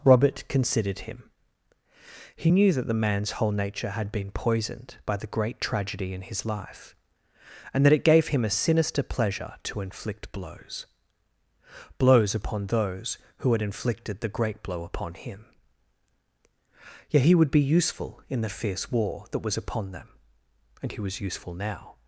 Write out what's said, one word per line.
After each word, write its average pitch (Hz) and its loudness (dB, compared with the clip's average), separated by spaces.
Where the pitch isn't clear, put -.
Robert 135 6
considered 110 0
him. - -14
He - 0
knew 190 6
that 135 0
the 117 0
man's 104 0
whole 107 0
nature 101 -4
had 104 -4
been 98 -4
poisoned - -4
by 104 -2
the 101 -8
great 110 -4
tragedy 98 -4
in 92 -8
his - -10
life, - -8
and 139 4
that 143 10
it 151 2
gave 156 8
him 127 2
a 107 0
sinister 160 0
pleasure - -2
to - -6
inflict 98 -8
blows - -10
blows 127 6
upon 101 -4
those 98 -4
who 123 2
had 107 0
inflicted 107 -4
the - -4
great 107 -4
blow 87 -6
upon 85 -8
him. 107 -14
Yet 143 4
he 160 6
would 160 6
be 151 6
useful - 0
in 127 -4
the 110 -4
fierce - -6
war 101 -2
that 107 -4
was 107 -2
upon 104 -6
them 92 -14
and 113 -6
he - -10
was 98 -4
useful 92 -8
now. 98 -8